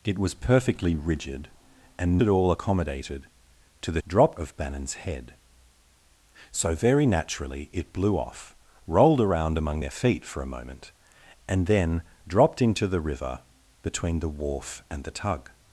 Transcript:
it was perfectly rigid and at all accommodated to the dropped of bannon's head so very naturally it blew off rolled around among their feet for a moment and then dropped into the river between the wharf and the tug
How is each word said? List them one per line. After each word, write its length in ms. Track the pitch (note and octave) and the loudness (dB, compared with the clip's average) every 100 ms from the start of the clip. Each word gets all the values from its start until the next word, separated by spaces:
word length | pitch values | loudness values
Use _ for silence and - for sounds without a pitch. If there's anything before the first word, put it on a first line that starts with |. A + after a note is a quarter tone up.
it 140 | - F#2 | -2 0
was 160 | F#2+ | -2
perfectly 600 | - - B2+ - - F2 | -2 4 4 4 0 -2
rigid 540 | D#2+ D#2 D#2 C#2+ C2+ D2+ - _ - - - | 0 -2 -4 -4 -12 -14 -20 _ -20 -20 -4
and 220 | F2+ F2+ | 0 4
at 80 | G#2+ | 4
all 220 | F#2+ F2+ | 4 4
accommodated 760 | E2 - F#2+ D2 C#2 - C#2 - _ _ _ _ _ | 0 0 0 -2 -6 -10 -12 -14 _ _ _ _ _
to 80 | - | -4
the 100 | D#2+ - | -4 0
dropped 320 | F#2+ C#3 - | 2 2 2
of 180 | D#2 - | -10 -6
bannon's 380 | C#2+ C#2 C#2 | -8 -6 -10
head 400 | - - C#2 A#1+ - _ _ _ _ _ _ _ _ _ - - | -10 -8 -10 -12 -20 _ _ _ _ _ _ _ _ _ -20 -10
so 220 | - F2 | -4 -2
very 320 | D#2+ A#2 C#3+ C#3+ | 2 4 4 4
naturally 640 | F2 - - C2+ C#2 D2+ | 2 0 -8 -8 -10 -6
it 200 | F#2 - | -8 -6
blew 240 | - G2+ F2 | -2 0 0
off 380 | A#1 - - - _ _ - | -4 -10 -20 -20 _ _ 0
rolled 340 | E2+ D3 C#3+ | 6 6 6
around 380 | G#2 E2 D#2+ D#2+ | 4 2 2 0
among 220 | D2+ D2+ | -2 -2
their 120 | C#2+ | -6
feet 340 | - B2+ F#2+ | 0 0 0
for 180 | - - | -4 -10
a 40 | C2+ | -8
moment 460 | B1 B1 C2 - _ _ _ - - - | -10 -12 -16 -20 _ _ _ -20 -20 -2
and 180 | F#2+ F2+ | 0 4
then 360 | G#2 E2 E2 - - - | 2 2 -2 -4 -20 -2
dropped 320 | F#2 D3+ - | 4 4 4
into 260 | A#2+ G2 G2 | 0 2 0
the 140 | F2+ | -2
river 400 | D#2 C#2 C2 B1+ _ _ _ _ | -2 -6 -6 -8 _ _ _ _
between 380 | - - F2+ E2 | -8 -4 -2 -2
the 80 | D#2+ | -4
wharf 560 | D2 D2 C#2 - - _ | -4 -6 -6 -8 -16 _
and 140 | D2 | -12
the 60 | C2+ | -10
tug 400 | - G2+ D2 - _ _ | -8 -6 -6 -8 _ _